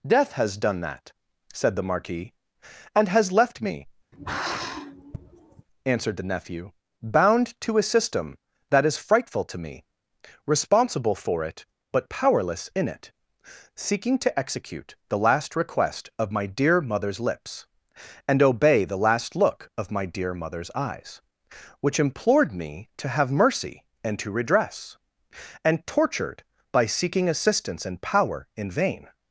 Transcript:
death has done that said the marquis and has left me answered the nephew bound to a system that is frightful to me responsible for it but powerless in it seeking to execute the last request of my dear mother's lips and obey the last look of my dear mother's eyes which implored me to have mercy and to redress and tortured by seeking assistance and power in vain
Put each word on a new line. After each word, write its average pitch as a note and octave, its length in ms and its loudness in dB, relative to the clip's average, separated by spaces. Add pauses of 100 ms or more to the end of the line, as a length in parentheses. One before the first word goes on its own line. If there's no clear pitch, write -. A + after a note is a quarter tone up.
death B3 240 4
has G#2+ 260 -2
done G#2 240 0
that D2 320 -10 (400)
said G#2+ 220 0
the F#2+ 80 -2
marquis F2+ 500 -6 (640)
and G#3+ 140 4
has F#3+ 220 4
left A3+ 300 2
me E2 260 -6 (2000)
answered A2+ 320 0
the F#2 140 -8
nephew F2+ 420 -8 (300)
bound G3 580 2
to A3 160 -2
a G#3+ 60 4
system F2+ 560 -2 (320)
that C#3 160 6
is D3+ 100 2
frightful A3 480 0
to - 140 -10
me D#2 260 -10 (600)
responsible D3 680 2
for E2+ 300 -2
it - 220 -10 (260)
but - 160 0
powerless G#2+ 640 0
in F#3+ 140 0
it - 240 -10 (640)
seeking A#3 440 -2
to - 200 0
execute - 560 -8 (140)
the G#2 100 0
last A#2+ 380 2
request B2+ 600 -2
of G#2+ 140 -2
my G2+ 160 -2
dear C#3 320 2
mother's G#2 400 -4
lips - 480 -6 (640)
and C#3 120 4
obey C3 440 6
the F#2+ 100 -6
last A2 400 0
look - 420 0
of G2+ 140 -8
my G2 140 -4
dear F2+ 280 -4
mother's E2+ 380 -8
eyes - 500 -8 (600)
which C#3+ 180 0
implored E3 540 2
me E2 420 -10
to - 140 -8
have C3 200 0
mercy D#3 560 0 (200)
and G#2+ 160 -4
to G#2 100 -6
redress B2+ 680 -2 (680)
and D#3+ 200 2
tortured - 600 -2 (260)
by B2 140 4
seeking F3+ 420 -2
assistance D#3 580 -2
and F2+ 160 -8
power G#2 540 0
in G2+ 160 -6
vain A2+ 380 -4 (220)